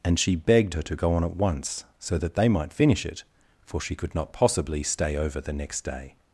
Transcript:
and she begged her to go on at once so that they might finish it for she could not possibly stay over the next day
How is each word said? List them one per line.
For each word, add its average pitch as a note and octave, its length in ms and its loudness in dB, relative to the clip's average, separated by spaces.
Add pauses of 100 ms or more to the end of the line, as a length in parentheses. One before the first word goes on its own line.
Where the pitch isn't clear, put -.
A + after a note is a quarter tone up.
and F2 160 2
she F#2 160 2
begged G#2 380 4
her D#2+ 100 -2
to - 120 -6
go E2+ 180 2
on E2+ 100 2
at E2+ 120 -4
once F2 480 -2 (140)
so - 200 -4
that E2+ 160 -2
they A2 140 4
might E2 240 2
finish D3 340 4
it - 180 -10 (380)
for - 180 -6
she - 160 -6
could - 180 -6
not D#2+ 180 -4
possibly D2+ 500 0
stay D2+ 340 -2
over D2+ 240 -2
the D2+ 120 -6
next C#2+ 300 -6
day C2+ 340 -10 (180)